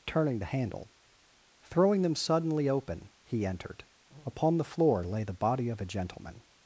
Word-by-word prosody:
Turning 150 -8 +1
the 100 - -6
handle 130 -7 -5 0.7
throwing 195 +3 +4
them 170 -4 +2
suddenly 160 -1 +2
open, 135 -7 -2
he 115 -4 -3
entered. 95 -2 -8 0.4
Upon 160 +5 +2
the 160 - +1
floor 155 - +3
lay 105 +5 -4
the 100 - -7
body 120 +6 0
of 115 -3 -6
a 100 - -5
gentleman. 90 0 -8
130 Hz, 160 wpm, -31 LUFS, 100-160 Hz, 0.7 s, throwing